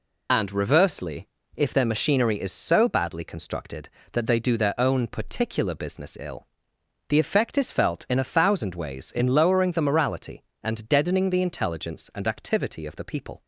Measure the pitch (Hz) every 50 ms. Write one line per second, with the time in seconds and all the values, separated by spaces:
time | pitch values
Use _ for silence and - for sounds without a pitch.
0 | _ _ _ _ _ - 131 117 104 92 98 101 101 107 139 160 196 185 - -
1 | - 82 73 76 - _ _ _ _ _ - - 147 135 - 139 123 113 110 -
2 | - - 143 131 123 113 107 - - 98 - - - - 170 208 226 226 - 101
3 | 87 85 - 82 85 - - 80 - - - - - - 82 78 76 - _ -
4 | - _ - 120 117 117 120 117 113 127 120 107 107 101 - - 127 131 135 131
5 | 120 - - - - - - - 240 - - - 117 92 82 - 78 76 - -
6 | 71 - - - 71 73 67 - _ _ _ _ _ _ _ _ _ _ _ _
7 | _ _ 147 147 151 - - 202 233 - - - 277 - - - 110 90 87 -
8 | - - 127 131 131 - - 165 165 196 208 170 117 95 85 87 80 71 67 67
9 | 69 - - 120 123 127 127 147 160 180 190 185 185 185 170 175 151 143 143 160
10 | 147 120 92 82 - - - - _ _ _ _ - 110 113 107 110 - 143 143
11 | 151 175 185 190 190 190 175 180 185 180 - - 113 87 82 82 - 85 80 -
12 | - - - 101 98 110 110 - - - - 196 165 - - - 78 76 - -
13 | - - - 143 _ - - - _